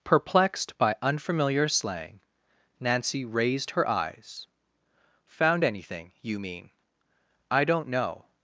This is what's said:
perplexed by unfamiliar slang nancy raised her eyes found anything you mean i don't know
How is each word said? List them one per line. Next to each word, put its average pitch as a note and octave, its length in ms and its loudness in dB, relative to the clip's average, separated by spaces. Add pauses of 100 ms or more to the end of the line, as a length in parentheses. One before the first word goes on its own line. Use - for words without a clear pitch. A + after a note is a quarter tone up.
perplexed - 760 2
by G#2+ 240 4
unfamiliar D3 680 0
slang F#2+ 520 -6 (600)
nancy B2 440 -2
raised A#2+ 460 0
her - 160 0
eyes F2 600 -6 (800)
found E3 380 2
anything F#2 480 -6 (100)
you G#2+ 180 -4
mean F2+ 320 -10 (800)
i C#3 120 2
don't D#3+ 240 0
know A2 380 -4 (180)